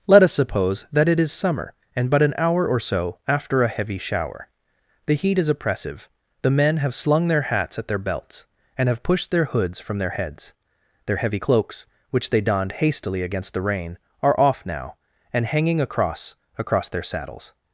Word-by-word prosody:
Let 200 0 +11
us 185 - +6
suppose 100 -7 0
that 150 +3 +4
it 165 0 +4
is 160 -3 +3
summer, 175 -5 -1 0.2
and 125 0 0
but 145 +1 +5
an 145 -1 +3
hour 170 +2 +2
or 125 - +1
so 90 -6 -2
after 140 -2 +1
a 120 -2 +3
heavy 105 -3 -5
shower. - - -5 0.6
The 150 - +3
heat 195 +6 +1
is 180 -4 +3
oppressive: 150 -1 -3 0.3
the 130 - +3
men 145 +3 +4
have 140 -4 -1
slung 155 +3 +3
their 155 -3 +3
hats - - -1
at 115 - -6
their 100 -2 -2
belts, 95 -1 -7 0.3
and 130 -1 +2
have 120 -1 -2
pushed 180 0 +1
their 170 -2 +3
hoods 95 - -2
from 105 -2 -6
their 95 -2 -1
heads; - - -7 0.5
their - - -1
heavy - - -1
cloaks, - - 0 0.3
which - - 0
they 110 - +3
donned 100 -2 -1
hastily 105 -12 0
against 95 +1 -5
the 95 - -2
rain, 95 -4 -3 0.3
are - - +4
off - - +4
now, - - -8 0.4
and 120 -1 +1
hanging 155 +3 +1
across 135 - -2 0.2
across - - 0
their - - -5
saddles. - - -7
130 Hz, 195 wpm, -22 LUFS, 100-155 Hz, 0.6 s, Let